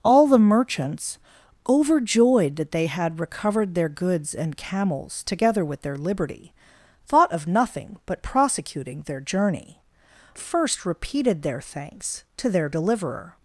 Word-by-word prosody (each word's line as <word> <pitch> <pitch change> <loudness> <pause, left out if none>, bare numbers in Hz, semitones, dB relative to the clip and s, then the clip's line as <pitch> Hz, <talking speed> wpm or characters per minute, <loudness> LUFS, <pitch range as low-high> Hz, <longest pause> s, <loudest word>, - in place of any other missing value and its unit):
All 270 +5 +9
the 265 -4 +7
merchants, 215 +4 +2 0.5
overjoyed 245 - +4
that 155 -2 -5
they 165 -1 0
had 165 -1 -3
recovered 205 +3 -2
their 170 -2 +1
goods 160 0 -2
and 150 -1 -6
camels, 190 -6 -4
together 210 +1 +1
with 145 -3 -7
their 140 -1 -6
liberty, 175 +2 -5 0.5
thought 320 +4 +6
of 165 -3 -4
nothing 215 +2 -1
but 185 - -6
prosecuting 150 - -1
their 140 -3 -8
journey; 190 +8 -3 0.6
first 330 - -1
repeated 200 - -1
their - - -4
thanks - - -9
to 255 - -1
their 175 -9 0
deliverer. 170 - -3
190 Hz, 135 wpm, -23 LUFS, 160-235 Hz, 0.6 s, All